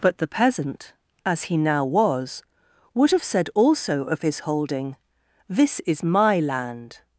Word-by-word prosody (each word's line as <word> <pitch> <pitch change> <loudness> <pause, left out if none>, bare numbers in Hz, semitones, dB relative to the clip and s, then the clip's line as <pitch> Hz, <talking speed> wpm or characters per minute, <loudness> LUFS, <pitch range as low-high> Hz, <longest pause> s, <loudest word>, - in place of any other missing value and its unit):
But 185 -2 +3
the 160 - -2
peasant 220 - -1 0.3
(as 180 -4 -1
he 170 - -2
now 150 -2 +1
was) 135 -6 0 0.5
would 290 +8 +4
have 370 -3 +3
said 185 -6 -1
also 210 - +2
of 160 0 -3
his 155 -3 -2
holding," 145 -3 -4 0.5
This 285 +10 +2
is 160 -2 -2
my 195 +3 +3
land." 125 -5 -5
160 Hz, 150 wpm, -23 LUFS, 140-205 Hz, 0.5 s, would